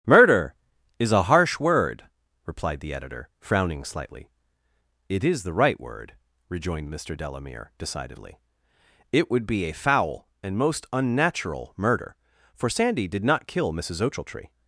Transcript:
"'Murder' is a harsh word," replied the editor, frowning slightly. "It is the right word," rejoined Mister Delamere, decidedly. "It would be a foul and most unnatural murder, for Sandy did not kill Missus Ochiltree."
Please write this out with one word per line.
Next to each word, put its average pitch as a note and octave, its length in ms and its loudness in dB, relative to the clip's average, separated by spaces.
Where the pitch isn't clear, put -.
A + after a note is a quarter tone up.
"'Murder' C3 480 8
is A#2 140 2
a F#2+ 180 4
harsh E3 300 4
word," B2 460 0
replied D#2+ 320 -6
the D2 120 -10
editor, C2+ 380 -10
frowning F2 440 -2
slightly. - 460 -12
"It F#2+ 140 -2
is D3+ 200 0
the F2 100 -4
right A#2+ 260 2
word," A1+ 360 -10
rejoined E2 400 -4
Mister D2+ 260 -8
Delamere, C2+ 640 -10
decidedly. B1 640 -10
"It D#3+ 180 2
would A#2 160 2
be G2+ 200 -2
a D#2 80 -6
foul G#2+ 560 0
and G2 160 -4
most D3 360 0
unnatural B2+ 840 -2
murder, G#2+ 400 0
for B2 140 -2
Sandy F#3 400 0
did G2 160 -4
not C#3+ 220 0
kill B2+ 260 -2
Missus E2 260 -6
Ochiltree." - 520 -6